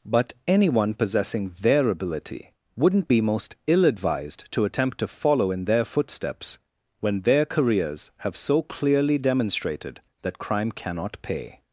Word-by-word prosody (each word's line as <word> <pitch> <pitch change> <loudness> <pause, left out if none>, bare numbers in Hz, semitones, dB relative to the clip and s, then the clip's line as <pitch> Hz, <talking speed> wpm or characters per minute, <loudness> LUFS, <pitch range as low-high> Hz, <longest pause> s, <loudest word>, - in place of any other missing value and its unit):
But 120 +1 +1
anyone 160 - +4
possessing 100 -3 -1
their 130 +3 +4
ability 85 -8 -6 0.2
wouldn't 185 - +3
be 120 -3 +5
most 110 -1 -1
ill 175 +3 +5
advised 90 - -1
to 110 - +1
attempt 130 +5 -1
to - - -1
follow 145 -11 +1
in 95 0 -4
their 115 +3 +3
footsteps 145 +4 -3 0.4
when 100 -2 -1
their 145 +10 +4
careers 110 - 0
have - - -4
so 145 +3 +3
clearly 145 -1 +1
demonstrated 130 -6 -1 0.2
that - - -6
crime 105 +1 -2
cannot 85 -5 -7
pay. - - -7
115 Hz, 145 wpm, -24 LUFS, 100-145 Hz, 0.4 s, be